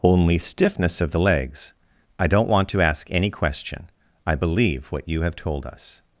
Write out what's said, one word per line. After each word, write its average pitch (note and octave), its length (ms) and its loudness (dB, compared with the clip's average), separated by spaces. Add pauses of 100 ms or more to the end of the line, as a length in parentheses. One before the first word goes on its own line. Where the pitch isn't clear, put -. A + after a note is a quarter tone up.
"Only F2 340 6
stiffness - 640 0
of D#2 100 0
the E2 80 0
legs. D2+ 540 -2 (440)
I F#2 100 0
don't G2+ 220 2
want G2 200 2
to G2 120 0
ask D#2 280 0
any F2+ 200 0
question. E2 600 -6 (360)
I D#2+ 100 0
believe E2 520 0
what - 200 -8
you D#2+ 140 -2
have E2 140 -2
told C#2+ 300 -6
us. - 360 -16 (200)